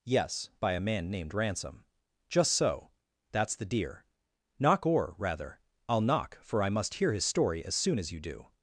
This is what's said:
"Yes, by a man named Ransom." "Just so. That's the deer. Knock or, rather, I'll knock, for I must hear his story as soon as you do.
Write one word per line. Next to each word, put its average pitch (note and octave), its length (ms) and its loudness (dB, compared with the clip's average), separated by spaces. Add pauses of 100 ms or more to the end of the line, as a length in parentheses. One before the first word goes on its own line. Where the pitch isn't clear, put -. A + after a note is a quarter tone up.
"Yes, - 460 0 (100)
by G2 140 2
a F2+ 60 0
man F#2 320 -2
named F2 240 -6
Ransom." G2 520 -4 (420)
"Just E3+ 260 2
so. G2 380 0 (400)
That's G#2+ 240 0
the A2 100 -8
deer. F#2+ 400 -4 (540)
Knock D#3+ 260 4
or, B2+ 320 2
rather, E2 420 -4 (280)
I'll A2+ 140 4
knock, A2+ 420 0
for A2 180 0
I G2 80 2
must G#2+ 260 -2
hear E3+ 180 2
his G2 120 -2
story E2+ 400 0
as - 80 -4
soon E3 240 0
as E2+ 140 -4
you E2 80 -8
do. D2+ 300 -10 (140)